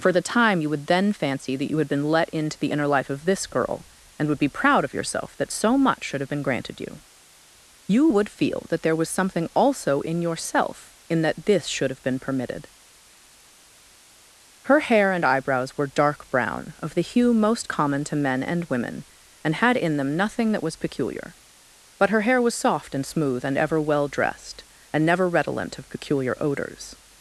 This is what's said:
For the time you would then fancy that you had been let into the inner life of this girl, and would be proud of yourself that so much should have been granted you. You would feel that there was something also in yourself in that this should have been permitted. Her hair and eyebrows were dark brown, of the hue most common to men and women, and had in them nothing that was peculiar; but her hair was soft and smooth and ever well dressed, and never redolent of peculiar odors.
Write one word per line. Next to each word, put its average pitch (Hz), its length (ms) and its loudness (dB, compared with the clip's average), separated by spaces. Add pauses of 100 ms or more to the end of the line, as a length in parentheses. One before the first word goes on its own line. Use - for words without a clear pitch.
For 185 100 4
the 175 100 2
time 214 400 2
you 151 80 -2
would 147 180 -4
then 190 260 4
fancy 135 420 -2
that 135 140 -4
you 147 80 0
had 151 100 0
been 143 180 0
let 160 260 2
into 156 260 -4
the - 160 -2
inner 147 160 0
life 135 220 2
of 139 160 -6
this 190 200 0
girl, - 380 -4 (340)
and 151 120 -2
would 143 80 0
be 147 100 2
proud 233 380 2
of - 80 -10
yourself - 420 -6
that - 160 -4
so 240 260 2
much 269 280 2
should 139 160 -6
have 139 80 -6
been 147 120 -4
granted 131 380 -4
you. - 220 -12 (840)
You 262 220 4
would 208 240 4
feel - 400 -2
that 165 140 -2
there 160 120 2
was 160 140 0
something 185 460 -2
also 196 460 2
in 170 200 -4
yourself - 800 -4 (100)
in 165 140 2
that 160 240 -2
this 196 180 4
should - 240 -2
have 131 140 -8
been 131 160 -2
permitted. 131 500 -6 (2000)
Her 294 160 6
hair 208 300 4
and 175 140 0
eyebrows 131 520 0
were 143 100 0
dark 147 420 0
brown, 90 500 -2
of 160 140 -8
the 175 80 0
hue 240 320 2
most 220 340 2
common 143 360 0
to 151 120 -6
men 135 280 0
and 170 260 -4
women, 131 340 -4 (400)
and 156 120 0
had 240 220 2
in 156 200 0
them 139 180 -2
nothing 214 360 0
that 202 120 -2
was 160 140 -6
peculiar; - 580 -6 (640)
but 196 140 4
her 220 100 2
hair 254 180 2
was 233 140 2
soft 185 400 -2
and 139 100 -2
smooth 135 400 -2
and 139 140 -2
ever 156 240 2
well 147 260 0
dressed, - 560 -4 (300)
and 156 140 2
never 180 200 2
redolent 143 520 -2
of 143 100 -16
peculiar 135 500 -2
odors. - 580 -6 (240)